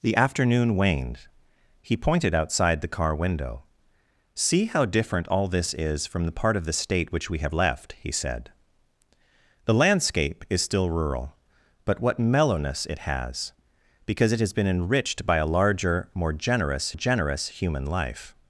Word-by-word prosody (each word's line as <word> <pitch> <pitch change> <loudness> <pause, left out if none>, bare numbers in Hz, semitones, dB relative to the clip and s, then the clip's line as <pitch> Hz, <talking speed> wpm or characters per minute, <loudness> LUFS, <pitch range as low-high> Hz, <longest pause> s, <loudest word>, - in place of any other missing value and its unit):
The 110 0 +1
afternoon 120 -3 +4
waned. 70 -11 0 0.6
He - - -1
pointed 160 - +1
outside 80 0 +2
the - - -6
car 80 -1 0
window. 75 -6 -4 0.7
"See 180 +6 +3
how 155 -11 +2
different 105 -5 -1
all 100 +1 +1
this 90 -1 -1
is 75 -2 -3
from 85 - -3
the 85 - -3
part 110 +5 +1
of 90 - -5
the 80 - -4
State 85 +1 0
which - - -4
we - - -3
have - - -4
left," - - -1
he - - -8
said. - - -3 1.1
"The 115 - +3
landscape 120 - +3
is 90 0 +2
still 95 -3 +1
rural, 75 -4 -3 0.5
but - - 0
what 125 0 0
mellowness 115 - +2
it - - -7
has; 65 0 -5 0.5
because 110 - +2
it 120 - +1
has 105 -4 0
been 105 -2 +1
enriched 90 -2 0
by 85 -3 +4
a 75 +1 0
larger, 90 -2 +2
more 80 -4 -2
generous 75 - -1
generous 110 - -1
human 75 -8 -4
life. 75 -4 -5
90 Hz, 160 wpm, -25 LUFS, 75-110 Hz, 1.1 s, afternoon